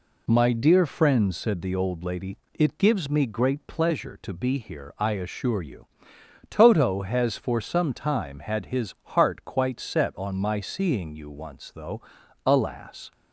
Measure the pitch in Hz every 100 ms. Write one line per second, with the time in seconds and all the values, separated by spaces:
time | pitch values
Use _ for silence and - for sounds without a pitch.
0 | _ _ - 117 120 117 143 180 170 -
1 | 151 131 98 90 117 92 92 92 92 87
2 | 90 90 95 - _ - 151 _ 196 214
3 | 139 147 127 107 127 143 - - 165 160
4 | - - - 90 123 131 - 76 69 -
5 | 110 101 90 - 127 107 76 62 - _
6 | - - - - - - 240 180 117 95
7 | 95 123 120 - - 117 - 175 170 123
8 | 151 135 76 71 - 107 92 127 110 -
9 | _ - 139 85 - - 131 123 - 160
10 | 123 - 98 95 104 107 - - 190 117
11 | 80 76 76 71 76 69 - - 78 107
12 | - - _ _ - 139 90 62 - -
13 | - _ _